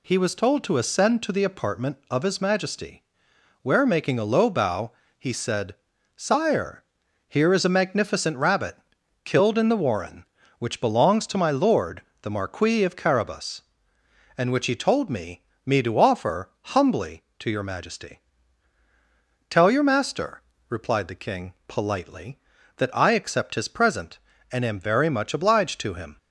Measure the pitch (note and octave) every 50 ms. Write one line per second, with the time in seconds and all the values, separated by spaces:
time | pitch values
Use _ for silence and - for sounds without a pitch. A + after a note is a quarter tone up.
0 | _ - F#3 F#3 F#3 F3 - - A3+ B3 C#4+ C#4 - - E3+ B2+ A2 - - -
1 | F#3+ A3 A#3+ A3 - - F#3 G3+ G3 F#3+ G3 - - G#2 G2 - B2 C#3 D3 _
2 | _ _ B2+ B2+ D3 G3 F#3 - F#3+ F#3+ G#3+ G3+ - C#3 - - - D2 - _
3 | _ _ _ _ _ _ _ _ _ _ _ _ _ B2+ D#3 A3+ C#4+ B3+ F3+ D#3
4 | - - C3 A#2 G#2+ G#2 A2+ D#3+ A3 A#3+ F3 C3 G#2+ F#2 F2 F#2 A2+ A2+ _ _
5 | _ _ _ _ - C3+ A2+ - - - A2 G#2 G2+ F#2 - _ _ _ _ _
6 | _ _ _ - - - C4+ C#4+ D#4+ D#4+ C4+ C3 F2 - - - _ _ _ _
7 | _ _ _ _ _ _ - C#3+ D3+ E3+ F#3+ F#3 - F#3 F3+ F#3+ F#3 F#3 - G3+
8 | G#3 G3+ G#3+ - - D#3+ D#3 A#2+ C#3+ E3+ G3 F3+ A2 E2+ - _ _ _ _ _
9 | _ _ _ _ _ - - C#3 G3 A3 G#3+ A3+ A3 A3+ A#3 G#3 E3 C3 A2 G2+
10 | E2+ - - F2+ - _ _ _ _ _ _ _ A#2+ A#2 - - - A2+ G#2+ A#2
11 | C3+ F3 G#3 A3 - - - G3 F3 D#3 C#3+ C3 E3 A3+ G#3+ C3+ F#2 E2 E2+ F2+
12 | _ _ _ _ - G#2 G#2 G#2 F#2+ - - - G#3+ A3+ A3+ A3+ G3 F3 - -
13 | - E3+ C#3 A#2 G2+ - - - - - - - _ _ _ _ _ _ _ _
14 | _ _ _ _ _ _ _ - B2 B2 B2+ B2+ - - A#2+ - - F3+ A#3 C#4+
15 | C#4 F3+ B2 F#2 E2 F2 F2 _ _ _ _ _ _ C3 C#3 C#3 A#2 A#2+ G#2+ B2+
16 | G3 C4 B3 - - - E2 F2 F#2+ _ _ _ _ - - C4+ C#4+ C4+ F#3+ A#2
17 | F#2 D#2+ E2 - _ _ _ _ - A#2+ G#2+ G#2 G2+ F#2+ F#2 F2+ F2 - - -
18 | - - - _ _ _ _ _ _ _ _ _ _ _ _ _ _ _ _ _
19 | _ _ _ _ _ _ _ _ _ _ - F3 E3+ G3 A#3+ C#4+ D4 C#4+ C4+ C#4
20 | C4+ - - - E2 - - - _ _ _ _ _ _ A#2+ A2 - - A#2 G#2
21 | F#2+ F2 F#2+ - - A#2+ G2 F2+ F2+ F#2 - _ _ - - B2 G#2 G2+ G#2 F#2+
22 | - - - - E2+ A#2+ C#3 _ _ _ _ _ _ _ _ - C3+ - - A#2+
23 | D3 F#3+ A#3 G#3 - - - B2+ A2+ - - - - - _ - A#3 A3+ D3 G#2
24 | F2 - - _ _ _ _ _ _ _ - B2 B2 A#2 G#2 G2 - G#2+ A2 B2
25 | D3+ E3 C#3 G#2+ G#2+ - - D3 F3 G#3 A3+ A3 F#3+ - - - - A2 F2 F2
26 | E2+ D2 C2 _ _ _